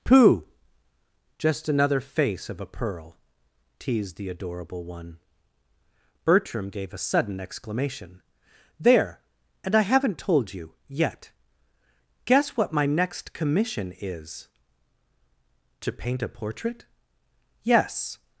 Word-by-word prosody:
"Pooh! 230 Hz, -, +8 dB, 0.9 s
Just 155 Hz, 0 st, 0 dB
another 140 Hz, -1 st, +3 dB
face 135 Hz, -, -2 dB
of -, -, -8 dB
a -, -, -6 dB
pearl," 80 Hz, -1 st, -7 dB, 0.6 s
teased 105 Hz, -9 st, -3 dB
the 100 Hz, -2 st, -6 dB
adorable 90 Hz, -1 st, -8 dB
one. 85 Hz, -1 st, -12 dB, 1.1 s
Bertram 95 Hz, -, +3 dB
gave 100 Hz, -2 st, -8 dB
a -, -, -4 dB
sudden 95 Hz, -2 st, +1 dB
exclamation. 110 Hz, -1 st, -6 dB, 0.6 s
"There! -, -, +5 dB, 0.4 s
And 190 Hz, +3 st, 0 dB
I 220 Hz, -, +8 dB
haven't 255 Hz, -1 st, +3 dB
told 140 Hz, -, +1 dB
you, 80 Hz, -4 st, -11 dB
yet. 145 Hz, +4 st, -2 dB, 0.9 s
Guess 275 Hz, +1 st, +4 dB
what 210 Hz, -8 st, +1 dB
my 150 Hz, -1 st, +3 dB
next 175 Hz, +5 st, -1 dB
commission 150 Hz, -, -1 dB
is." 85 Hz, -5 st, -8 dB, 1.3 s
"To -, -, -2 dB
paint 125 Hz, +1 st, -4 dB
a -, -, -3 dB
portrait?" 120 Hz, -, -7 dB, 0.7 s
"Yes." -, -, +2 dB
125 Hz, 110 wpm, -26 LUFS, -, 1.3 s, Pooh